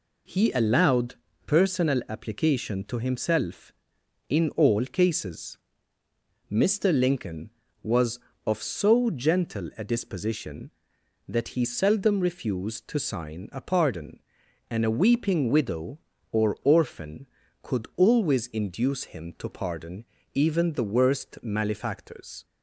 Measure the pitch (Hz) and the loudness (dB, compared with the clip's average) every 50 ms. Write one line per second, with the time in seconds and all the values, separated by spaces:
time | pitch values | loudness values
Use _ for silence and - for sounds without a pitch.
0 | _ _ _ _ _ - - 185 214 226 - 127 113 107 113 147 185 156 131 123 | _ _ _ _ _ -6 0 0 0 2 2 2 2 2 4 4 4 4 4 2
1 | 123 120 - _ _ _ _ _ _ - 147 165 190 190 - - 175 156 139 131 | 0 -2 -10 _ _ _ _ _ _ 2 4 4 4 2 2 0 0 2 0 0
2 | - - 110 - - 117 104 - - 160 143 123 - - 104 95 95 - - 117 | -2 -4 -8 -8 -6 -8 -4 0 2 2 2 0 -2 -4 -6 -6 -4 -4 -4 -4
3 | 117 127 131 - - - 170 156 110 85 - - - - _ _ _ _ _ _ | -2 -2 -2 -2 0 0 0 0 0 -2 -6 -12 -20 -20 _ _ _ _ _ _
4 | _ _ _ _ _ _ 131 160 165 156 - - 160 123 104 104 123 - - - | _ _ _ _ _ _ 0 2 2 2 2 4 4 4 4 2 0 -2 2 2
5 | 180 185 160 - - 95 80 - - - - _ _ _ _ _ _ _ _ _ | 2 2 2 -2 -6 -6 -10 -10 -14 -16 -16 _ _ _ _ _ _ _ _ _
6 | _ _ _ _ _ _ _ _ _ _ 104 107 135 196 - - - 190 165 127 | _ _ _ _ _ _ _ _ _ _ 2 2 2 2 0 0 0 2 2 4
7 | 127 131 139 135 - 92 82 78 82 104 _ _ _ _ _ _ - 107 117 123 | 2 2 0 0 -2 -8 -8 -8 -10 -12 _ _ _ _ _ _ -2 0 2 2
8 | 123 117 - - _ _ _ _ _ 107 107 - - - - - - 208 226 247 | 2 2 -2 -8 _ _ _ _ _ -2 -2 -2 -4 -10 -6 0 4 4 4 4
9 | 247 233 165 123 127 151 175 185 175 175 - 104 90 78 - - 107 107 117 120 | 4 0 -2 0 0 2 2 2 0 -2 -4 -6 -6 -6 -6 -8 -2 -2 -2 -4
10 | - _ - 90 92 110 110 - - 78 71 - - 151 _ _ _ _ _ _ | -2 _ -8 -4 -4 -4 -4 -4 -8 -10 -10 -10 -12 -14 _ _ _ _ _ _
11 | _ _ _ _ _ - 104 117 117 - - 127 123 113 - - 185 202 220 208 | _ _ _ _ _ -4 -4 -4 -4 -2 -2 -2 -2 -2 -2 0 2 2 2 2
12 | 190 214 208 196 180 175 - - - 110 95 92 92 107 113 - _ - - 147 | 2 0 2 2 0 -2 -2 -2 -2 -2 -2 -2 -4 -6 -8 -8 _ -6 -6 -4
13 | - - - 87 80 76 78 85 98 - - 131 - - 185 180 160 139 101 87 | -4 -4 -6 -6 -6 -8 -8 -10 -12 -10 -12 -12 -6 -2 0 2 2 0 0 -4
14 | 76 - - _ _ _ _ _ _ _ _ _ _ _ 117 113 113 110 113 123 | -10 -10 -14 _ _ _ _ _ _ _ _ _ _ _ -2 0 0 0 2 2
15 | 180 233 240 240 - 202 185 165 135 113 127 156 - - 87 80 80 95 139 - | 4 4 4 2 2 0 0 2 2 4 2 2 2 2 -4 -6 -6 -8 -10 -14
16 | _ _ _ _ _ _ - 113 110 107 98 - _ 139 156 170 151 - - - | _ _ _ _ _ _ 0 2 2 2 0 2 _ 4 6 6 4 2 -4 -12
17 | 78 76 78 - 139 _ _ _ _ _ _ _ - - 131 120 110 - _ - | -10 -10 -10 -14 -16 _ _ _ _ _ _ _ -6 -4 -4 -4 -4 -6 _ 4
18 | 180 208 247 240 202 160 139 123 113 - - 110 107 95 90 - 120 139 143 - | 4 6 6 4 4 2 0 0 0 -4 -4 -4 -4 -4 -2 -2 -2 -2 -2 -4
19 | - - - 82 80 85 - _ - 107 - - 101 90 85 80 80 82 90 101 | -8 -12 -10 -10 -10 -10 -10 _ -10 -10 -6 -6 -4 -4 -4 -6 -6 -8 -10 -10
20 | 117 _ _ _ _ _ _ 139 147 160 151 165 175 170 147 139 117 101 104 123 | -12 _ _ _ _ _ _ 0 0 2 2 2 0 0 0 -2 -2 0 2 4
21 | 127 127 139 - - _ - - - 117 101 107 107 107 104 - - 110 98 - | 4 4 2 0 -4 _ -18 -10 -6 -2 -2 0 0 0 -2 -2 -4 -6 -6 -6
22 | _ - - - - - - - - _ _ _ | _ -16 -16 -16 -14 -16 -18 -18 -20 _ _ _